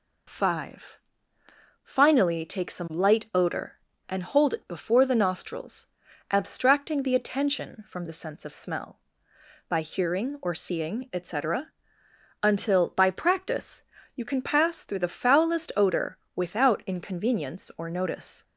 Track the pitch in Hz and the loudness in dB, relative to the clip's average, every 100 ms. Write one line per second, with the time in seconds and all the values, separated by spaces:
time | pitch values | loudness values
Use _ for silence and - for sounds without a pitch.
0 | _ _ - - 190 165 143 - - - | _ _ -20 -2 0 0 -6 -14 -20 -20
1 | _ _ _ _ _ _ _ _ _ - | _ _ _ _ _ _ _ _ _ 4
2 | 294 294 180 165 160 196 180 - 170 160 | 6 6 4 0 -4 -4 -4 -4 -4 2
3 | 196 220 - 185 175 - - - _ _ | 4 4 2 2 2 0 -8 -16 _ _
4 | - 190 175 285 294 - _ 165 - 240 | -8 -8 0 2 4 0 _ -12 2 4
5 | 262 240 190 185 - - - - - _ | 4 2 2 -2 -8 -10 -8 -12 -14 _
6 | _ - _ 202 196 - 254 285 285 294 | _ -20 _ -2 -2 0 2 2 0 -4
7 | 262 247 - 262 285 - - - - 180 | 0 0 -2 -2 -2 -2 -8 -14 -12 -10
8 | 165 160 160 151 151 - - 160 - - | -8 -8 -10 -10 -8 -6 -4 -6 -8 -16
9 | _ _ _ _ - - _ 165 156 - | _ _ _ _ -20 -20 _ -2 -2 -2
10 | 175 180 254 285 175 165 - 170 160 226 | 0 0 -4 -4 -4 -2 -2 -2 -2 -4
11 | - 180 - 151 156 190 311 _ _ _ | -6 -6 -4 -4 -2 -4 -6 _ _ _
12 | _ _ _ _ 214 208 - 190 175 - | _ _ _ _ 2 2 2 2 2 2
13 | 190 - 349 381 - - - - _ - | 2 2 0 0 -2 -6 -6 -14 _ -20
14 | _ - 233 269 262 294 330 - - 196 | _ -10 -4 -4 0 0 0 -2 -8 -4
15 | 180 - 240 285 330 339 - - 196 165 | -4 0 4 4 4 0 0 2 2 2
16 | - - _ - 180 208 262 208 - 180 | -2 -8 _ -4 -4 2 2 2 -2 -6
17 | - 175 214 220 139 180 - - 165 175 | -4 -2 0 0 -2 -6 -10 -8 -6 -2
18 | 185 - - - - | -2 -2 -4 -6 -10